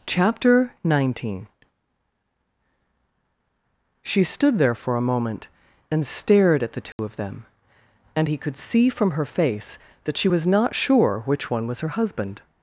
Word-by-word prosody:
CHAPTER 245 +6 +3
NINETEEN 125 - -1 2.5
She 195 - +2
stood 275 - +2
there 130 -7 +3
for 120 +2 -3
a - - -2
moment 120 -4 -2 0.4
and 155 -1 -1
stared 180 0 +4
at 115 - -5
the - - -7
two 110 - -6
of 110 +1 -12
them, 100 -3 -9 0.7
and 155 0 0
he 150 - -1
could 145 -1 -7
see 235 - +3
from 210 -6 0
her 155 0 -2
face 130 - -3 0.2
that 150 - -4
she - - +3
was 175 -3 +2
not 205 +6 +3
sure 230 - +3
which 140 -1 -2
one 115 -1 -2
was 125 0 -6
her 160 - -3
husband. 115 - -4
150 Hz, 150 wpm, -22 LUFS, 120-200 Hz, 2.5 s, stared